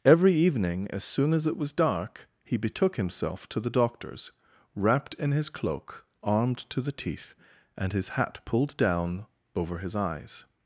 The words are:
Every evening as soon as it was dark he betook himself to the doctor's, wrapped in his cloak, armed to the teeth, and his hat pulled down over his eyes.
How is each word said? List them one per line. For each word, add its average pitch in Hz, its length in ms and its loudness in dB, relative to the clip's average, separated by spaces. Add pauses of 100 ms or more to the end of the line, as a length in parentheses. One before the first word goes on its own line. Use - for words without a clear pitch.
Every 170 300 8
evening 107 560 2
as 98 140 -6
soon 143 280 2
as 160 140 0
it - 120 0
was 147 160 -6
dark 117 540 -2 (160)
he - 140 -2
betook 113 380 0
himself 85 540 -4
to - 100 -2
the 113 100 -4
doctor's, - 600 -2 (440)
wrapped 110 400 2
in 143 160 -2
his 147 160 0
cloak, - 600 -6 (160)
armed 113 340 2 (120)
to - 120 -2
the 139 100 -4
teeth, - 440 -8 (420)
and 92 160 -2
his 95 160 -2
hat - 340 -4
pulled 135 340 -2
down 87 500 0 (280)
over 87 220 -4
his 90 180 -8
eyes. 85 500 -6 (200)